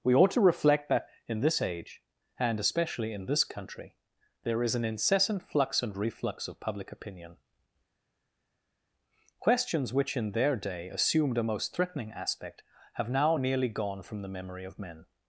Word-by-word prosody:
We 125 0 +5
ought 185 +7 +8
to 245 - +2
reflect 150 -5 +5
that - - +1 0.2
in 110 -2 -3
this 155 +4 +3
age, 85 -2 -5 0.4
and 115 -3 +1
especially 115 -1 0
in 95 -2 -8
this - - +4
country, - - -12 0.5
there 115 0 0
is 120 - +1
an 120 -1 0
incessant 190 - +2
flux 135 -3 +1
and 105 -5 -4
reflux 105 +3 -3
of - - -12
public 100 -3 -6
opinion. 85 -4 -13 2.0
Questions 230 - +2
which 140 +2 0
in 110 -5 -2
their 130 +7 +2
day 90 -5 -6
assumed 145 +4 +2
a 115 - +2
most 110 -2 -2
threatening 160 -11 -2
aspect - - -5 0.3
have - - -4
now 150 +5 +3
nearly 130 -2 +1
gone 100 -3 -4
from 105 +2 -9
the 95 - -7
memory 95 0 -9
of 95 +3 -12
men. 85 -5 -11
115 Hz, 165 wpm, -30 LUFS, 100-145 Hz, 2.0 s, ought